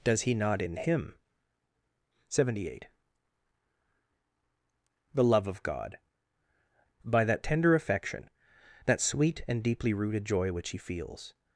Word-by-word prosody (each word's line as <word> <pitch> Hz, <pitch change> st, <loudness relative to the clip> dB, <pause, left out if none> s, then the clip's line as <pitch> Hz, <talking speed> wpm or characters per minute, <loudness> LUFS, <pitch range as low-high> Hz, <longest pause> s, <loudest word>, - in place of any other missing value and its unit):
Does 115 Hz, -2 st, +3 dB
he 125 Hz, -, +2 dB
not 105 Hz, -3 st, 0 dB
in 85 Hz, 0 st, -5 dB
him 165 Hz, -4 st, -1 dB, 1.1 s
seventy 120 Hz, -9 st, +1 dB
eight -, -, -10 dB, 2.3 s
The 125 Hz, -, +4 dB
Love 110 Hz, -4 st, +5 dB
of 95 Hz, 0 st, -7 dB
God -, -, -6 dB, 1.1 s
by 115 Hz, -1 st, +4 dB
that 115 Hz, -1 st, +1 dB
tender 165 Hz, +2 st, +5 dB
affection, 100 Hz, -12 st, -1 dB, 0.6 s
that -, -, +3 dB
sweet 155 Hz, +3 st, +2 dB
and 120 Hz, -2 st, -2 dB
deeply 115 Hz, -1 st, 0 dB
rooted 105 Hz, +1 st, -2 dB
joy 95 Hz, -3 st, 0 dB
which 85 Hz, -1 st, -5 dB
he 90 Hz, -, -8 dB
feels 90 Hz, -2 st, -10 dB
110 Hz, 125 wpm, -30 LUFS, 100-125 Hz, 2.3 s, Love